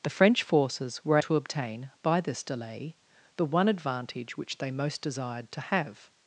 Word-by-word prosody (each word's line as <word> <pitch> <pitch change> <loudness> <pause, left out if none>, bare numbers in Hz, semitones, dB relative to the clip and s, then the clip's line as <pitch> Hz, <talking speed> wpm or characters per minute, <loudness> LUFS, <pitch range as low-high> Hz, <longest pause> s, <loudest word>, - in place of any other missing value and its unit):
The - - -1
French 195 - +7
forces 135 -5 +1
were 155 -1 +6
to 155 +1 +3
obtain 130 -4 -3
by 165 +2 +4
this 145 -8 -5
delay 120 +4 -8 0.4
the 170 - +2
one 175 +7 +4
advantage 125 - -3
which - - -6
they 135 - -4
most 140 +2 -3
desired 125 -5 -6
to - - -7
have. - - -2
140 Hz, 170 wpm, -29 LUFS, 125-160 Hz, 0.4 s, French